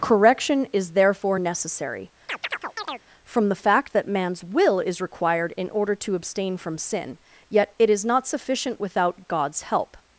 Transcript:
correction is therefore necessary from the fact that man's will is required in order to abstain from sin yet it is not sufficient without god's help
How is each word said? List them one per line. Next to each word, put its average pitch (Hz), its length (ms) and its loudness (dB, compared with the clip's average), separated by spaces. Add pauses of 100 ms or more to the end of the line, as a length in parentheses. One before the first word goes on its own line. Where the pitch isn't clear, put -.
correction 254 720 4
is 190 180 -2
therefore 190 480 4
necessary 160 720 -6 (1120)
from 208 260 0
the 190 60 2
fact - 380 2
that 202 140 0
man's 185 360 -4
will 208 360 2
is 180 220 -4
required 170 560 -2
in 185 120 -4
order 208 240 0
to 202 220 -4
abstain 185 420 -4
from 160 200 -8
sin 156 400 -8 (320)
yet 202 280 2
it 220 120 4
is 208 160 2
not 247 200 0
sufficient 254 540 -4
without 185 480 -2
god's 151 360 -2
help - 340 -4 (220)